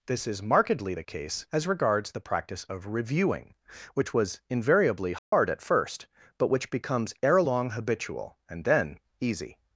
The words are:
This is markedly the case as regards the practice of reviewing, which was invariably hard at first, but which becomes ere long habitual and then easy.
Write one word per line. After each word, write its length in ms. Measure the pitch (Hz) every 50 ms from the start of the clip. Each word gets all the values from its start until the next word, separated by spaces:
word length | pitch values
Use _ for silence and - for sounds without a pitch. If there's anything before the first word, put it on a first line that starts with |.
| _
This 180 | - 127 117 -
is 140 | 120 104 98
markedly 540 | 101 107 135 196 220 - 220 127 101 95
the 100 | 90 85
case 420 | 78 - - 80 73 76 - - - _
as 160 | - 156 156
regards 440 | 180 196 170 147 110 104 104 101 -
the 100 | - -
practice 440 | - - 98 85 - - 95 92 -
of 220 | - 98 92 90
reviewing, 680 | 101 107 117 117 113 139 165 196 170 95 67 - - - _ _ - - - - - _
which 200 | 139 135 - -
was 260 | 117 107 92 - - _ _
invariably 640 | 127 123 107 127 165 202 196 131 101 - 95 90
hard 380 | 87 - _ _ 214 170 113 85
at 100 | 80 -
first, 460 | - - 180 117 73 - - - - _ _ _ - - _ _
but 100 | 127 95
which 220 | 135 131 - -
becomes 420 | - 123 - - 135 120 110 107 - _
ere 200 | - 135 170 190
long 300 | 175 139 123 123 123 123
habitual 680 | 110 117 110 117 113 - - - 76 60 52 - - _ _ _
and 140 | 82 85 80
then 360 | 117 147 143 90 73 64 - _ _ _ _
easy. 380 | 127 120 104 78 69 - - _ _ _ _